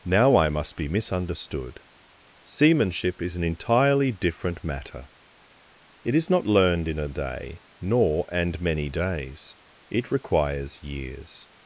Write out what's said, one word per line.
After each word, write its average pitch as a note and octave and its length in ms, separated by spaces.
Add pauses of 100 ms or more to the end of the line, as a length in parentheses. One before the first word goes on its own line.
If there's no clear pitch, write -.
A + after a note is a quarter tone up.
Now A2 320
I D#2+ 140
must D2 260
be D2+ 120
misunderstood. E2 920 (600)
Seamanship A#2+ 800
is F2 140
an F2 80
entirely C3+ 680
different F2 520
matter. C2+ 460 (960)
It A#2+ 120
is D#3+ 140
not F3+ 180
learned F2+ 400
in D#2 100
a D2+ 100
day, C#2 540 (180)
nor F2+ 520
and F2 280
many D#2 300
days; D2+ 680 (340)
it A#2+ 200
requires C#2+ 720
years. C#2 680 (180)